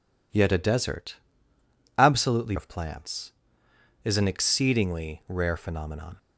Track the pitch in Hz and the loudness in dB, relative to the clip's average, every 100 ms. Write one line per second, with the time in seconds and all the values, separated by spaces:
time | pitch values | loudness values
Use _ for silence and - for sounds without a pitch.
0 | _ _ _ 107 98 92 104 123 - - | _ _ _ 2 4 4 2 0 -2 -8
1 | - - _ _ _ _ _ _ _ - | -12 -20 _ _ _ _ _ _ _ 6
2 | 139 127 135 117 117 101 - - 80 65 | 6 6 0 0 -2 -8 -8 -10 -10 -10
3 | - - - _ _ _ _ _ _ _ | -12 -14 -14 _ _ _ _ _ _ _
4 | 110 104 98 92 - - 135 117 95 82 | -2 2 2 0 -2 2 2 2 0 -2
5 | 80 78 - 90 87 82 - 80 78 76 | -6 -10 -8 -2 0 -2 -6 -8 -8 -10
6 | 80 87 _ | -12 -18 _